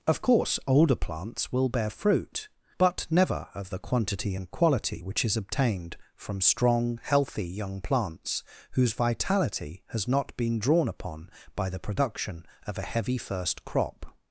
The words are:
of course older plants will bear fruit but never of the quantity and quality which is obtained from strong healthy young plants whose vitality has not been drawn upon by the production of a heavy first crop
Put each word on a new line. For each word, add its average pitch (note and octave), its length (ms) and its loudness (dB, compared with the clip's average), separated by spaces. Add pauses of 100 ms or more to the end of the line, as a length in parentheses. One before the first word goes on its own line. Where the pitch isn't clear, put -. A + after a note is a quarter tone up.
of D#3+ 140 0
course - 460 4
older C#3 280 6
plants F2 560 -4
will C3 180 2
bear A#2 200 -2
fruit - 600 -2 (280)
but F3+ 320 2
never C#3+ 440 2
of G2 160 -8
the F#2 100 -6
quantity G#2 560 -2
and F#2 160 -8
quality - 520 0
which F#2 240 -4
is A2 100 0
obtained G2+ 640 -2 (180)
from G2 260 -6
strong A#2+ 640 2
healthy C#3 420 0
young G2 360 -6
plants G2+ 640 -2 (280)
whose B2 220 2
vitality A#2 920 -2
has A2 200 -4
not C3+ 300 0
been A#2 220 0
drawn C#3+ 280 4
upon D#2+ 420 -8 (260)
by F#2+ 140 0
the F2+ 100 -6
production G2 680 -4 (200)
of G2+ 120 -6
a G2 60 -6
heavy A#2 340 -2
first - 480 -6
crop - 520 -4 (140)